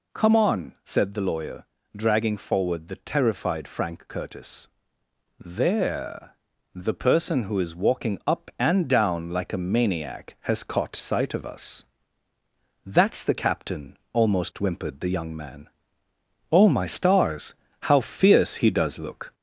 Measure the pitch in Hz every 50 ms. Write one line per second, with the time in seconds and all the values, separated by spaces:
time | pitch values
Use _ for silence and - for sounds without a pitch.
0 | _ _ _ - - 226 220 226 214 185 117 95 80 65 - _ _ - - 127
1 | 104 98 101 107 98 92 82 80 78 73 64 65 - _ _ _ _ _ - 101
2 | 110 110 107 110 113 110 107 101 - - 110 95 95 90 87 82 80 82 95 -
3 | _ - - 147 131 117 101 - - 90 85 80 76 - - - 95 85 85 -
4 | - _ - 90 78 73 - 71 - - - - - _ _ _ _ _ _ _
5 | _ _ _ _ _ _ _ _ - 87 87 98 131 175 208 220 185 104 80 71
6 | 64 53 - - - - _ _ _ _ _ _ _ _ _ 92 90 110 107 _
7 | - 123 139 165 - - 170 131 107 95 104 95 90 82 82 87 95 117 127 -
8 | - 113 101 - _ - 170 - _ - _ - 120 143 180 196 165 127 131 117
9 | 107 95 87 85 82 85 87 90 90 - - 92 90 90 104 120 120 107 90 82
10 | 76 67 57 52 - - - _ _ - 113 - - - - 110 82 - - -
11 | - - 107 101 135 131 - 90 65 57 - - - - - - - _ _ _
12 | _ _ _ _ _ _ _ _ _ _ _ _ _ _ _ _ _ 98 101 -
13 | 95 110 - - - - 131 - - 101 87 - - - 95 78 69 67 - _
14 | _ _ - 117 113 107 101 92 85 - _ - 101 95 87 - - 78 67 71
15 | 92 90 92 87 82 82 80 78 76 69 65 73 76 _ _ _ _ _ _ _
16 | _ _ _ _ _ _ _ _ _ _ 156 180 214 202 139 98 90 90 - -
17 | - 180 196 190 127 82 78 73 - - - _ _ _ _ _ - - 147 139
18 | 120 - - - - 202 190 117 90 - - - - 110 - 92 82 76 - -
19 | 78 - - _ - - _ _